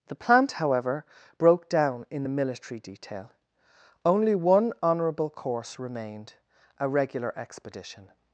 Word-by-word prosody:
The - - -11
plant, 255 +2 +4
however, 135 - -1 0.3
broke 170 +1 +5
down 140 -8 0
in 140 -3 -6
the 135 - -5
military 130 -3 -5
detail. 100 -1 -15 0.7
Only 210 +5 +3
one 195 +5 +4
honourable 165 -2 0
course 120 -5 -8
remained 110 -4 -11 0.4
a 140 -1 -2
regular 135 -3 -2
expedition. - - -15
140 Hz, 120 wpm, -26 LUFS, 125-170 Hz, 0.7 s, broke